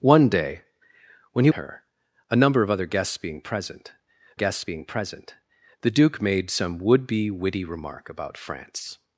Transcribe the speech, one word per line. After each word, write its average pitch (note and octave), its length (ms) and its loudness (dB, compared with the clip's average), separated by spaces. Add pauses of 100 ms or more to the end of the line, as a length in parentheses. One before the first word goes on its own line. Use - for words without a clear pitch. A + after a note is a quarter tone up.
One C#3+ 280 8
day, D#2 320 -2 (680)
when B2 140 2
he D#3 60 8
her, - 340 -8 (440)
a A2+ 60 0
number C3+ 260 6
of G2+ 80 2
other F#2+ 180 0
guests F#2 300 -4
being D#2 220 -10
present - 540 -10 (420)
guests G2 300 -4
being D#2+ 220 -8
present, - 520 -8 (460)
the A#2+ 100 2
duke D3 300 4
made F#2+ 280 0
some F2 300 -4
would B2 260 4
be G#2+ 260 -2
witty F#2+ 340 -4
remark D#2 440 -12
about - 280 -12
France. - 640 -14 (180)